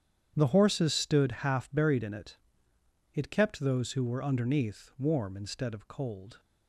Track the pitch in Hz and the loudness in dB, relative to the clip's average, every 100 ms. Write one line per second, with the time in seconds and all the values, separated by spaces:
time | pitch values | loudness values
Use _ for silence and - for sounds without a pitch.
0 | _ _ _ - 143 185 202 - 160 - | _ _ _ 2 4 6 4 4 0 0
1 | - 147 135 117 143 131 - 139 156 131 | 2 2 2 -2 -2 -2 -2 0 2 0
2 | 107 104 - - _ _ _ _ _ _ | -2 -10 -14 -20 _ _ _ _ _ _
3 | _ - 135 - 214 - 139 127 117 139 | _ -6 -2 2 2 2 0 0 0 -2
4 | 120 123 139 131 120 147 113 - - - | -2 -2 -2 0 2 0 0 -6 -20 -4
5 | 139 156 98 98 101 - 127 107 - - | 0 0 -2 -8 -10 -6 -6 -6 -12 -8
6 | 131 98 98 - _ _ | -8 -8 -16 -20 _ _